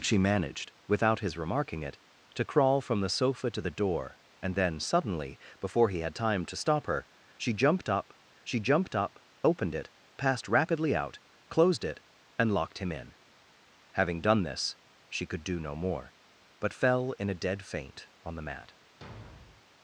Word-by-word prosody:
She 110 - +4
managed, 100 +2 +1 0.2
without 110 +2 +4
his 95 -6 -3
remarking 85 - -2
it, 70 - -8 0.4
to - - 0
crawl 135 -1 +5
from 115 -5 0
the 95 - 0
sofa 130 +3 +1
to - - -4
the - - -3
door, 100 -3 -2 0.2
and 95 -1 -3
then 90 -5 +2
suddenly, 80 - 0 0.2
before 110 +4 +4
he 90 -3 -3
had 80 0 -4
time 105 -6 +1
to - - -8
stop 150 +10 +1
her, - - -1 0.3
she 120 - 0
jumped 140 - +3
up 100 -1 -1 0.3
she 120 - -1
jumped 145 - +3
up, 100 0 -1 0.2
opened - - +3
it, - - -5 0.3
passed 135 -2 +1
rapidly 160 -2 +3
out, 70 -4 -3 0.3
closed 170 +2 +5
it, - - -4 0.4
and 115 -2 +4
locked 85 -2 -1
him 90 -3 -3
in. 75 - -10 0.8
Having 85 -3 +1
done 110 +1 +6
this, 85 - -2 0.3
she - - -3
could 85 -4 -7
do 90 0 -3
no 75 -2 -7
more, 85 -4 -4 0.5
but - - -1
fell 125 0 +3
in 100 0 -1
a - - 0
dead 95 +3 -3
faint - - -9 0.2
on 80 0 -9
the 80 - -8
mat. 70 -2 -10
100 Hz, 175 wpm, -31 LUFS, 85-125 Hz, 0.8 s, done